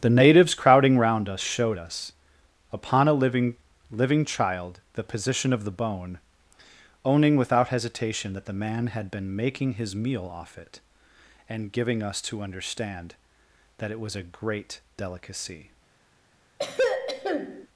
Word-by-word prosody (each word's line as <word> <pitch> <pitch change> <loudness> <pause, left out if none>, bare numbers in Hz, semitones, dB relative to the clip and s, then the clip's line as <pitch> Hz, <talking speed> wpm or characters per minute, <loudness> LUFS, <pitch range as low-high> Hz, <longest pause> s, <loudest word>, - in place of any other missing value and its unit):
The 120 - +3
natives 155 +8 +9
crowding 130 0 +8
round 115 -3 +2
us, 95 -1 -6
showed 115 -5 -1
us 85 0 -9 0.6
upon 135 +3 +3
a - - +6
living 125 -3 +1 0.4
living 135 +7 +2
child 90 -9 -3
the 115 - -7
position 130 +4 -2
of 115 -5 -1
the 105 -3 -7
bone, 90 -5 -6 0.8
owning 150 +2 +5
without 125 -2 +3
hesitation 115 -4 -4
that 95 - -11
the 105 - -10
man 110 +4 -4
had 110 -4 -7
been 95 0 -8
making 130 +4 -2
his 110 -5 -7
meal 110 -4 -5
off 85 -1 -16
it, - - -20 0.7
and 110 -2 -8
giving 120 -1 -2
us 100 0 -5
to 110 -3 -7
understand 95 -2 -8 0.6
that 110 -1 -7
it 110 - -11
was 105 -2 -8
a 95 - -9
great 105 +3 -8 0.2
delicacy. 90 -2 -11
110 Hz, 140 wpm, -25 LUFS, 100-125 Hz, 0.8 s, natives